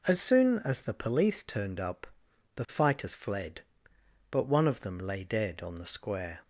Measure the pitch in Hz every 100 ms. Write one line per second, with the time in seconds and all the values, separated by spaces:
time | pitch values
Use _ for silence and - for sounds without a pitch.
0 | - 180 - 254 254 233 143 131 - -
1 | - 127 208 - - - 98 92 92 87
2 | - - _ _ _ - 120 - 147 139
3 | 92 - - 98 82 - _ _ _ _
4 | _ _ _ 139 127 147 156 123 101 90
5 | 95 98 90 110 101 78 87 85 85 -
6 | - 95 87 82